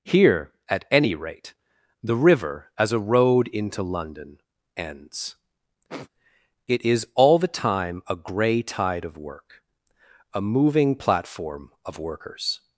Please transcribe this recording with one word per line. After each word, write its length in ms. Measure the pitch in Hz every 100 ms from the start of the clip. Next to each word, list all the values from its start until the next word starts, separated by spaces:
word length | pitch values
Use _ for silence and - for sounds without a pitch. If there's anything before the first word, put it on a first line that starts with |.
Here 480 | - 180 180 87 73 _ -
at 180 | 95 -
any 260 | 143 131
rate 380 | 80 80 - - _ _ _ _ _
the 120 | 113
river 560 | 117 165 151 78 73 - -
as 140 | 107
a 80 | 117
road 480 | 101 123 127 123 120
into 360 | 107 104 -
London 540 | 92 90 80 76 71 71 _ _ _
ends. 600 | - 82 71 73 - - - _ _ _ _ _ - - _ _ _ _ _ -
It 180 | 120
is 220 | 117 117 -
all 240 | - 139 165
the 80 | 180
time 560 | - 117 98 87 87 -
a 80 |
gray 460 | 90 - 95 110 117
tide 440 | 113 - 92 87
of 120 | 85 76
work, 460 | 73 71 _ - _ _ _ _ _ _ _
a 60 | 101
moving 540 | 101 123 151 151 139
platform 760 | 135 - 90 - - 80 71 69 _
of 140 | - 87
workers. 640 | 80 76 - - - - _